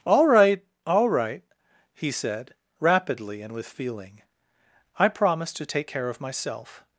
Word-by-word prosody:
"All 315 - +6
right, 200 -6 +7 0.2
all 225 +4 +3
right," 115 - -2 0.5
he - - -5
said, - - -5 0.3
rapidly, 155 - +1
and 110 +1 -13
with 115 0 -9
feeling. 105 -6 -10 0.8
"I 195 - +6
promise 170 -6 0
to 150 - -8
take 145 +1 -4
care 130 -4 -5
of 120 +2 -8
myself. 135 -1 -8
150 Hz, 145 wpm, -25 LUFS, -, 0.8 s, right